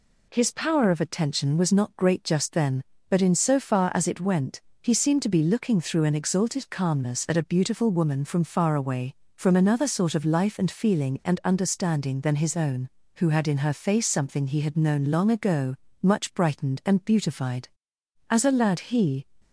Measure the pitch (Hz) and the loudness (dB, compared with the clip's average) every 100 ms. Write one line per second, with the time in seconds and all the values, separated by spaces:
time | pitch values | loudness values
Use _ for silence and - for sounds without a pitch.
0 | _ _ _ - 240 - 302 311 214 165 | _ _ _ -2 0 -2 -2 2 2 2
1 | 160 - 147 - 139 156 180 196 208 - | -2 -2 -2 0 0 2 4 2 2 0
2 | 185 185 - 156 - 175 143 131 - - | 0 0 -2 -2 0 0 0 -2 -6 -20
3 | _ 190 185 175 - 269 - 202 180 185 | _ 2 4 2 2 0 2 0 0 0
4 | 175 - 185 175 131 - - _ - 226 | -4 -4 -2 -2 -2 -8 -20 _ -2 0
5 | 285 285 247 175 156 240 - 208 - 170 | 2 0 2 2 2 0 0 0 0 0
6 | 151 151 147 185 233 277 - - 180 147 | 0 0 -2 -2 0 -4 -8 -4 -2 0
7 | 123 123 - 165 151 175 190 220 233 175 | -2 -6 -2 -2 0 0 0 0 0 0
8 | 156 139 143 180 160 - 165 151 135 127 | 0 -2 -2 -2 -2 0 0 0 -2 -4
9 | 127 - - _ 196 185 185 233 285 - | -6 -12 -20 _ 2 4 4 2 0 0
10 | 170 160 156 160 202 - 185 - 226 175 | -2 0 0 0 0 -2 -4 0 0 0
11 | 135 135 - 180 180 185 185 - 180 156 | 0 -4 -2 -2 0 0 -2 -2 -2 0
12 | 139 135 151 147 160 170 151 127 127 - | -2 -2 -2 0 0 -2 -2 -4 -8 -12
13 | - - 170 156 156 139 151 143 - 214 | -20 -2 2 2 0 0 -2 -2 -2 0
14 | 220 175 139 147 135 151 151 156 156 147 | 0 -2 -2 -4 -2 -2 -2 0 0 2
15 | 139 160 202 233 208 156 131 135 - - | 0 2 2 0 0 0 -2 -6 -16 -2
16 | 185 214 - - 165 143 139 135 - 196 | 0 0 -2 0 0 0 -4 -2 0 0
17 | - 220 175 - 127 123 - _ _ _ | 2 0 0 -4 -6 -6 -10 _ _ _
18 | _ _ _ 226 277 262 214 170 - 240 | _ _ _ 0 2 2 2 0 -2 0
19 | 175 135 - - _ | 0 -2 -8 -20 _